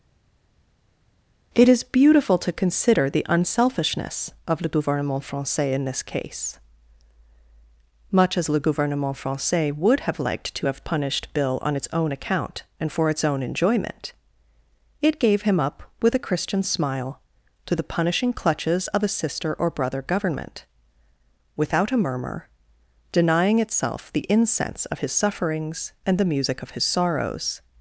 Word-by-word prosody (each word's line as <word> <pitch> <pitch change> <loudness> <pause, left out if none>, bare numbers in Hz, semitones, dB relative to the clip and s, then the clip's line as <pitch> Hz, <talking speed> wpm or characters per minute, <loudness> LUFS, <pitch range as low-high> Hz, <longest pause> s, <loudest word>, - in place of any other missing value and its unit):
It 245 +1 +8
is 250 -2 +7
beautiful 265 - +6
to 175 - -3
consider 185 - +2
the - - 0
unselfishness 225 +9 +1
of 165 -1 -1
le 165 - -2
gouvernement 145 -2 -1
français 140 0 -2
in 135 0 -2
this 130 0 -3
case. - - -6 1.5
Much 185 -1 +4
as 165 - 0
le 150 0 +2
gouvernement 145 -2 -1
français 140 +4 -1
would 220 - +4
have - - -4
liked - - -4
to 140 - -2
have 135 -1 -3
punished 145 -4 -2
Bill 135 -3 0
on 150 - -1
its 140 - -4
own 160 -2 0
account 170 +7 -4 0.2
and 155 -2 -4
for 160 -1 +1
its 155 0 -2
own 140 -3 +1
enjoyment, 180 - -1 0.9
it 310 0 +3
gave 210 -4 +3
him 205 -3 +3
up, 140 -2 -2 0.2
with 230 +2 +4
a 260 - 0
Christian 195 +2 -1
smile, 135 -7 -2 0.5
to - - 0
the 165 -1 -5
punishing 175 +9 +1
clutches 170 -2 0
of 205 - -1
a 210 - +2
sister 160 -4 -3
or 170 -1 0
brother 135 -1 -3
government: 180 +1 -3 0.9
without 170 - +1
a 260 - +2
murmur 130 - -3 0.6
denying 170 +5 +4
itself 225 -1 -1
the - - -2
incense 225 +2 +2
of - - -7
his - - -4
sufferings 160 -6 -1
and 190 -1 +2
the 205 - +2
music 140 -6 -1
of - - -11
his - - -2
sorrows. 175 -3 0
165 Hz, 150 wpm, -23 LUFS, 145-200 Hz, 1.5 s, It